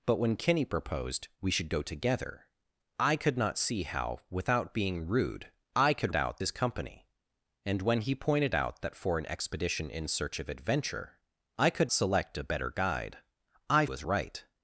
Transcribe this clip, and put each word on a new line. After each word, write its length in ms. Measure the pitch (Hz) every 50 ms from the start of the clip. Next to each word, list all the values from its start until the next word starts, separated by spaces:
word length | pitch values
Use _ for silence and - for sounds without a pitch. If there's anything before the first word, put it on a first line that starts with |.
| _
But 120 | - 117
when 180 | 90 120 113 113
Kinney 300 | - - - 170 165 135
proposed 600 | - - 82 - - 80 69 62 64 65 - - - _ _
we 100 | - 95
should 180 | - - 85 76
go 120 | - 78
together, 640 | 73 - 80 73 - 120 131 - - - - - - _ _ _ _ _ _ _ _ _ _ -
I 160 | 123 143 156
could 220 | 151 - 156 127
not 200 | 123 113 98 -
see 260 | - - - 123 101 82
how, 360 | - - 69 60 58 58 - _ _
without 440 | 90 90 - - 123 123 87 80 _
being 340 | 113 101 95 92 85 80
rude, 400 | 82 104 127 98 65 52 50 - - _ _ _ _ _
I 180 | 123 135 147 151
could 220 | - - 98 80
out 280 | 80 67 60 58
his 140 | - 98 -
company, 560 | - - 127 123 - - 67 - - - _ _ _ _ _ _ _ _ _ _ _ _ _
and 160 | 101 98 95
when 200 | 95 113 117 117
he 140 | 104 135 139
pointed 380 | - - 151 147 147 147 123 85
out 280 | 76 65 60 - -
that 140 | - - -
for 220 | - - 95 85
an 80 | 80 78
expedition 640 | - 82 - - - - 78 87 85 - - 80 76
in 180 | - 80 80
search 320 | 76 - - 76 71 - -
of 100 | 71 76
adventure 680 | 71 - - - 123 147 139 - - - - - _ _ _ _ _ _ _ _ _
I 120 | - 131 165
could 220 | - - 165 117
select 460 | - - 110 95 98 90 80 - -
a 60 | - 69
better 280 | - 80 67 64 62
guide, 480 | - - 92 95 78 62 55 52 - - _ _ _ _ _ _ _ _ _ -
I 160 | 143 151 151
was 180 | 131 131 67
right. 440 | 82 90 98 95 67 - - - - _ _ _